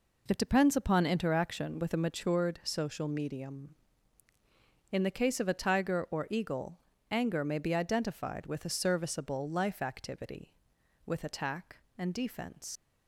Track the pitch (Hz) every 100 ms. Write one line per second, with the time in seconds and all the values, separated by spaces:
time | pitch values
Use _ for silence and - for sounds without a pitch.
0 | _ _ - 196 - 240 285 269 - 185
1 | 170 180 170 160 170 - 151 156 170 165
2 | 165 - 185 175 175 165 - - 151 -
3 | 151 147 147 135 135 135 143 156 _ _
4 | _ _ _ _ _ _ _ _ _ 190
5 | 190 - 247 247 190 180 196 190 190 180
6 | 175 160 - 220 202 135 - 175 _ _
7 | _ 220 240 165 147 151 165 170 175 226
8 | 220 - - - - 151 170 - 185 180
9 | 165 - 139 135 147 165 202 - 131 -
10 | - 131 - - - _ _ _ _ _
11 | - 165 151 - 139 151 - - _ -
12 | 180 180 247 - 170 - - - _ _